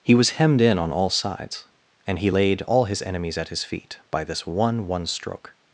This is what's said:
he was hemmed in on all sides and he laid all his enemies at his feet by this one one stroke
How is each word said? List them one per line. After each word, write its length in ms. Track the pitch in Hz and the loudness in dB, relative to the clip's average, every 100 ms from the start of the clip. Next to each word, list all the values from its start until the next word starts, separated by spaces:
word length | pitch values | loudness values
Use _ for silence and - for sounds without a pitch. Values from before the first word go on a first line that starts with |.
he 120 | - | 6
was 160 | 120 120 | 6 6
hemmed 300 | - 156 135 | 2 4 6
in 180 | 117 95 | 4 4
on 120 | 82 | 0
all 200 | 78 92 | 0 -2
sides 560 | - 101 90 - - - _ _ _ - | -2 -4 -8 -12 -14 -18 _ _ _ -6
and 120 | 90 | -2
he 120 | 101 | 2
laid 360 | 95 98 95 - | 2 2 0 2
all 180 | 123 | 2
his 180 | 107 101 | 2 -4
enemies 340 | - 90 85 82 | -4 -6 -4 -6
at 120 | 80 | -6
his 140 | 82 | -8
feet 360 | - 82 _ - _ | -8 -10 _ -20 _
by 140 | - | -6
this 200 | 156 80 | -4 -8
one 420 | - 87 117 117 92 | -4 0 0 0 -4
one 200 | 90 85 | -4 -4
stroke 480 | - - 90 - _ _ | -8 -10 -12 -16 _ _